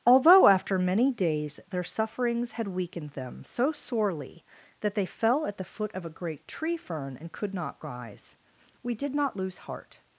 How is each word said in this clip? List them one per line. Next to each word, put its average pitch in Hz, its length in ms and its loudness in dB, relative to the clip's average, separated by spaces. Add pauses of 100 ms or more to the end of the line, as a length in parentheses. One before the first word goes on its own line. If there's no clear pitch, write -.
Although 262 420 8
after 190 320 4
many 196 320 2
days 156 480 0 (100)
their 180 140 -4
sufferings 233 680 -2
had 220 140 -4
weakened 180 440 -4
them 127 340 -8
so 262 260 0
sorely 196 720 -4 (380)
that 208 140 -2
they 196 100 0
fell 247 420 0
at 208 120 -4
the 185 60 -8
foot 208 300 -6
of 180 120 -6
a 165 40 -6
great 160 380 -8
tree 339 300 -4
fern 139 420 -6
and 170 120 -10
could 196 220 -6
not 170 300 -6
rise, 123 520 -10 (460)
we 240 140 -4
did 269 180 -4
not 285 220 0
lose 190 240 -4
heart. - 400 -12 (180)